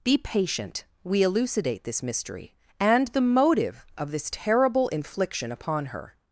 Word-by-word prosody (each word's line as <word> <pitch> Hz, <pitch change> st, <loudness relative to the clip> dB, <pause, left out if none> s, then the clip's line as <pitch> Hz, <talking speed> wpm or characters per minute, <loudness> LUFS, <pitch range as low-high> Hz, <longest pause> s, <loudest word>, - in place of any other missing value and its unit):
"Be 270 Hz, +3 st, +5 dB
patient; 195 Hz, -, -3 dB, 0.2 s
we 195 Hz, +2 st, +2 dB
elucidate 195 Hz, -, 0 dB
this 120 Hz, +1 st, -3 dB
mystery, 120 Hz, -2 st, -6 dB, 0.2 s
and 230 Hz, +7 st, +5 dB
the 270 Hz, +3 st, 0 dB
motive 260 Hz, +6 st, +3 dB
of 145 Hz, -1 st, -6 dB
this 150 Hz, -1 st, -5 dB
terrible 255 Hz, +3 st, +2 dB
infliction 155 Hz, -4 st, -4 dB
upon 150 Hz, +4 st, -4 dB
her. 130 Hz, -, -12 dB
195 Hz, 140 wpm, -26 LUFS, 150-250 Hz, 0.2 s, Be